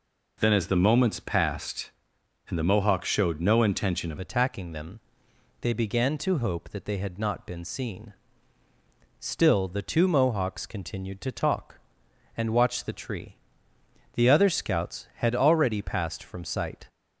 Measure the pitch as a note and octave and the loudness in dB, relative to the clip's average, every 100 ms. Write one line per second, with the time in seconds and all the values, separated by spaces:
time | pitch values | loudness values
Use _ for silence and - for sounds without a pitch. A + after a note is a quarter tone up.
0 | _ _ _ _ A2 G#2 E2+ F#2 G2 A#2+ | _ _ _ _ 4 4 4 4 6 6
1 | A#2+ - - G2 D#2+ D2 - - - _ | 4 0 0 2 2 -2 -8 -10 -12 _
2 | _ _ _ _ - E2+ D#2+ G2+ G2+ F#2 | _ _ _ _ -6 -2 2 4 4 2
3 | - - F2+ D#2 F2+ A2+ A2 F#2 G2 F2 | 0 0 0 2 2 4 4 2 -2 -2
4 | E2 D#2 F#2+ A#2+ B2+ - F2 D#2 D#2+ G#2+ | -4 -6 -4 -2 -2 -4 -8 -8 -10 -12
5 | _ _ _ _ _ _ A#2+ A2+ A2 A#2 | _ _ _ _ _ _ -2 0 0 0
6 | B2+ D3+ - E3+ A2+ E2+ - G2+ - G2 | 0 0 -2 0 0 -2 -6 -10 -4 -4
7 | G2 F2+ G#2+ F#2+ - F2 E2+ - B2 G2 | -4 -4 -4 -4 -8 -8 -8 -6 -8 -8
8 | G2 - _ _ _ _ _ _ _ _ | -14 -18 _ _ _ _ _ _ _ _
9 | _ _ - - E3 G#2 F#2+ G2 - D#3 | _ _ -12 2 4 4 2 -4 -2 0
10 | F#3 D#3 C3 G#2+ F#2 - - G2 F2+ F#2+ | 2 4 2 0 -2 -4 -10 -8 -8 -6
11 | F#2+ G2 C3 - D#3 A#2 - - _ _ | -6 -6 -8 -2 -2 -2 -6 -20 _ _
12 | _ _ _ - A2+ A#2 B2 - - G#2 | _ _ _ -4 0 2 2 0 -8 -10
13 | - G2 - - _ _ _ _ _ _ | -8 -8 -8 -18 _ _ _ _ _ _
14 | _ - A#2+ D#3+ G3 - - F2 E2+ - | _ 2 4 6 4 0 -2 -2 -2 -10
15 | - - A#2 A2 C#3 D#3+ C3 G#2+ - G2 | -16 -2 -2 2 2 4 2 0 -2 -2
16 | E2 - - F2+ E2+ - E2+ - - _ | -4 -6 -12 -10 -6 -4 -4 -6 -20 _
17 | _ _ | _ _